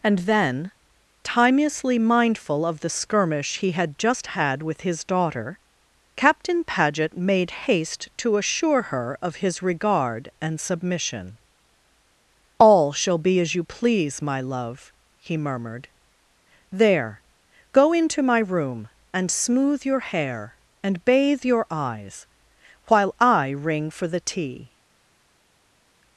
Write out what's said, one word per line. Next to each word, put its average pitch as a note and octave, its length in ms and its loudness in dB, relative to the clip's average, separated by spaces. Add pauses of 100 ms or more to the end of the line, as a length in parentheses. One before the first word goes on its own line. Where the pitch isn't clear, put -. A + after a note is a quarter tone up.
And G#3 160 2
then, F3 520 0 (520)
timeously B3+ 760 2
mindful A3+ 640 2
of E3 140 -4
the E3 100 -4
skirmish D#3+ 680 -2
he F#3+ 120 -2
had D#3+ 260 -4
just A#3 300 0
had D3 360 -2
with D#3+ 180 -6
his E3+ 220 -4
daughter, D#3+ 560 -2 (560)
Captain D#4+ 480 2
Paget D#3 520 0
made F3+ 360 0
haste - 680 -4
to G#3+ 200 0
assure C4 460 0
her B2 380 -6
of F3 160 -6
his F#3 240 -4
regard E3 720 -2 (100)
and D#3+ 180 -4
submission. E3 760 -6 (1200)
"All F#3+ 340 8
shall F3 260 0
be F#3 200 2
as E3 140 -2
you F3 100 -2
please, F#3 600 -2
my C#3 180 -4
love," B2+ 540 -8 (240)
he E3+ 200 -6
murmured. B2 520 -8 (840)
"There, F#3 500 2 (520)
go C#4 180 6
into E4 320 0
my B3 160 2
room, C#3+ 480 -2 (260)
and F#3 160 0
smooth C4+ 540 0
your C4+ 180 -2
hair, B2+ 560 -6 (240)
and G3 220 -2
bathe C#4 400 4
your A#3+ 260 2
eyes, A#2 560 -6 (640)
while G3+ 320 6
I F3+ 300 4
ring D3+ 420 -2
for - 160 -6
the E3+ 140 -4
tea." C3 500 -6 (1500)